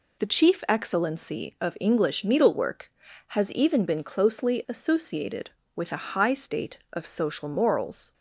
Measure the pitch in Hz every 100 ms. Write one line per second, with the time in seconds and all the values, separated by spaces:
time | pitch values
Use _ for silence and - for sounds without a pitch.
0 | _ _ 208 - 320 381 - 220 - 175
1 | 170 160 - 156 - _ 175 - 202 233
2 | 160 - 196 277 254 - 71 - - _
3 | - - _ 208 196 - 302 269 175 160
4 | - - 208 220 240 247 - 233 - 320
5 | - 156 - - - _ _ - 170 160
6 | - 190 214 269 - 151 - - _ -
7 | - - 156 - 147 151 226 139 85 -
8 | - _